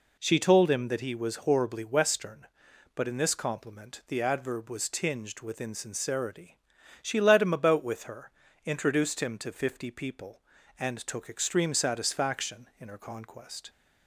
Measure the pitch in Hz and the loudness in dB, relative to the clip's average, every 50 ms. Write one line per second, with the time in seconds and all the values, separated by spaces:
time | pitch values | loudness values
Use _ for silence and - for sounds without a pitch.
0 | _ _ _ _ - - 170 156 - 185 185 185 185 156 143 123 123 117 123 113 | _ _ _ _ 2 4 4 4 8 8 10 10 10 6 4 0 0 -2 -4 -4
1 | 127 131 120 113 117 113 113 - - 156 143 135 127 113 117 113 110 110 120 151 | -4 -6 -4 -2 -2 -4 -4 -2 2 2 4 4 2 0 -4 -10 -6 0 2 2
2 | 151 - - - - 107 110 143 - _ _ _ _ - - - _ _ _ - | 2 2 0 -4 -6 -14 -16 -20 -20 _ _ _ _ -20 -20 -20 _ _ _ -4
3 | 123 123 120 127 151 160 - - - 127 110 107 - 113 104 101 104 120 - - | -2 -2 0 0 0 0 0 -2 -2 -4 -4 -4 -10 -18 -18 -18 -18 -18 -18 -20
4 | _ - 143 123 117 127 139 135 127 131 120 113 113 117 120 107 - - - - | _ -4 -2 0 2 2 0 0 -2 -6 -6 -6 -6 -10 -8 -8 -6 -6 -4 -2
5 | - 165 143 120 107 104 - - 123 113 110 - 123 113 107 - - 113 101 - | -2 -2 -4 -4 -8 -12 -14 -12 -10 -10 -8 -8 -8 -8 -8 -10 -12 -10 -8 -6
6 | - - 135 135 127 107 104 - 175 - _ _ _ _ _ _ _ - - - | -4 -2 -2 -2 -2 -4 -6 -12 -20 -20 _ _ _ _ _ _ _ -20 -20 -14
7 | - - - 220 202 208 214 214 208 185 165 151 147 160 160 151 139 120 110 - | -10 -2 0 4 8 8 8 8 8 4 2 4 4 4 4 4 2 -4 -4 -4
8 | - - 110 117 - - _ _ _ _ _ _ _ 151 151 143 - 147 135 151 | -8 -14 -14 -14 -16 -20 _ _ _ _ _ _ _ -6 -6 0 0 2 2 4
9 | 147 147 - - 147 123 113 107 - 123 - - 139 131 - - - 120 - - | 2 2 -2 -4 -4 -6 -6 -8 -10 -10 -6 -4 -4 -4 -4 -6 -12 -12 -10 -8
10 | 139 135 127 - 95 98 113 _ _ _ _ - _ _ _ - 131 131 123 113 | -10 -10 -10 -10 -16 -16 -16 _ _ _ _ -20 _ _ _ -6 -6 -6 -6 -6
11 | - - - 120 - - 113 - - - - 180 170 160 147 - - 131 117 113 | -10 -8 -10 -10 -10 -12 -8 -6 -6 0 0 0 0 2 0 0 0 0 -2 -2
12 | 107 - - - 139 135 131 - - - 107 110 123 _ _ _ 127 104 104 104 | -4 -4 -2 0 0 0 0 -4 -6 -8 -8 -14 -20 _ _ _ -16 -16 -16 -14
13 | - - 113 110 113 - - 117 - - - - - - _ _ _ _ _ _ | -12 -12 -12 -12 -14 -14 -18 -20 -18 -16 -16 -16 -16 -18 _ _ _ _ _ _
14 | _ | _